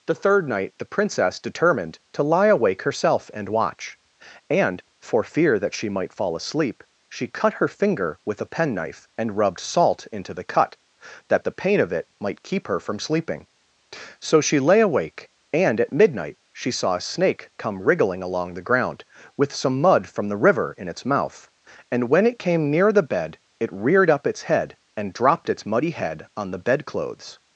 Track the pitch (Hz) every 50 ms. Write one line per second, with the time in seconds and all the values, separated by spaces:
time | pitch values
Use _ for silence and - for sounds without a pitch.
0 | _ - 160 - - 196 202 202 170 135 113 98 98 - _ - 117 _ - -
1 | 208 196 - - 101 92 - - - 117 - - 160 175 165 110 85 80 - -
2 | _ _ - - 143 147 160 180 202 214 208 151 117 98 95 - - 143 131 -
3 | - 170 139 110 - - - 104 104 98 104 110 107 85 - - - - - _
4 | _ _ _ _ - - - - _ _ 143 185 175 101 90 90 _ _ _ _
5 | - - - 113 101 - - 147 165 156 117 98 101 85 - - - 107 98 95
6 | 92 82 - - 107 90 82 82 - - - 147 160 113 - _ - _ _ _
7 | _ _ - - 131 120 - - - 220 - - 180 147 - _ 196 208 180 -
8 | 92 80 76 _ _ 104 101 - - - - - 165 147 110 90 80 69 69 -
9 | _ _ _ - 113 113 98 104 107 98 85 - - - - 175 175 120 90 -
10 | - - - 104 90 - 92 87 87 - - 160 - - - _ _ _ _ _
11 | - - - - _ _ 107 92 - 110 - - - 185 208 175 110 85 87 80
12 | - _ _ _ 101 101 85 - - - 185 196 _ - 98 85 - - 107 104
13 | - - 156 165 160 - 80 73 - _ _ _ _ _ _ _ _ _ - -
14 | - - - _ - - 160 156 139 - 160 143 131 151 190 226 226 196 143 104
15 | 82 76 _ - - _ _ _ _ _ - 156 185 151 113 101 117 - - 143
16 | 151 196 131 95 78 - 123 _ _ _ _ - - 127 117 - - 98 90 90
17 | - - - - 180 180 120 - - - _ - - 117 101 95 95 131 180 165
18 | 123 98 90 92 92 90 92 90 90 90 87 92 87 113 123 127 113 87 76 -
19 | - _ _ - - - _ - 143 135 - - - 139 127 135 151 190 165 110
20 | 95 87 - - 104 104 104 101 120 196 180 113 104 98 - - 101 90 82 -
21 | - 123 139 120 78 67 - - - _ _ _ _ - - - - _ 127 123
22 | 123 117 143 175 208 233 254 - - 175 170 165 151 143 147 165 190 214 202 208
23 | 170 - 107 90 80 82 80 _ _ _ _ _ 113 - 87 98 104 131 185 196
24 | 190 160 151 139 - 131 110 - - - 160 113 78 69 - _ _ _ _ 110
25 | 104 98 87 - 117 135 165 - _ - 101 - - 104 107 120 147 170 151 -
26 | 101 82 80 82 - _ _ 107 101 95 90 90 87 120 127 151 143 - - 95
27 | 76 62 55 - - - - _ _ _ _